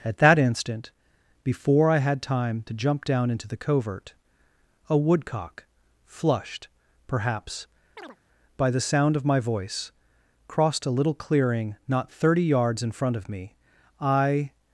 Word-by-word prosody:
At 110 -2 -5
that 155 +1 +9
instant, 120 -3 -1 0.5
before 145 +5 +3
I 160 - +4
had 140 -1 0
time 120 -4 -3
to 115 - -10
jump 145 +5 -1
down 125 -3 0
into 110 -2 -5
the 115 - -8
covert, 120 -10 -3 0.7
a 155 - +2
woodcock, 155 +1 -1 0.4
flushed, - - -3 0.4
perhaps, - - -4 0.9
by 130 -2 +2
the 130 +1 0
sound 145 +4 +2
of 145 - -4
my 140 -1 +3
voice, 110 -6 -4 0.5
crossed 155 -2 0
a - - 0
little 145 +5 +1
clearing 120 -9 0
not 130 -1 -2
thirty 165 +2 +2
yards 120 -7 +1
in 115 - -3
front 125 +1 -2
of 100 -3 -11
me. 95 -1 -11 0.5
I 140 0 +1
135 Hz, 145 wpm, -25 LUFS, 115-145 Hz, 0.9 s, that